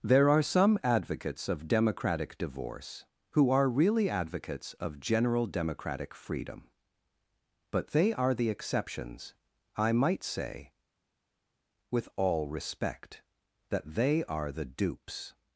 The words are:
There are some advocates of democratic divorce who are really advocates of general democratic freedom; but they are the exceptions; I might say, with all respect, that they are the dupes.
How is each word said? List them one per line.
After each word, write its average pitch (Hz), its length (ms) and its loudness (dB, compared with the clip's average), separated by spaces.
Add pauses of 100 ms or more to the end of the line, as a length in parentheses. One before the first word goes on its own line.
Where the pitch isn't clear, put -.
There 135 280 6
are 151 100 6
some 196 400 4
advocates 90 640 0
of 80 200 -4
democratic 101 720 0
divorce 65 640 -8 (260)
who 139 200 4
are 135 180 4
really 190 400 2
advocates 82 720 -4
of 76 200 -6
general 120 460 2
democratic 80 720 -4
freedom; 62 520 -8 (1000)
but - 200 -2
they 180 220 4
are 131 220 2
the 117 160 0
exceptions; - 840 -6 (400)
I 110 160 2
might 135 320 2
say, - 480 -8 (1200)
with 120 240 -2
all 85 320 0
respect, - 760 -8 (460)
that 85 260 -4
they 143 320 2
are 76 260 -2
the 73 120 -4
dupes. - 680 -4 (200)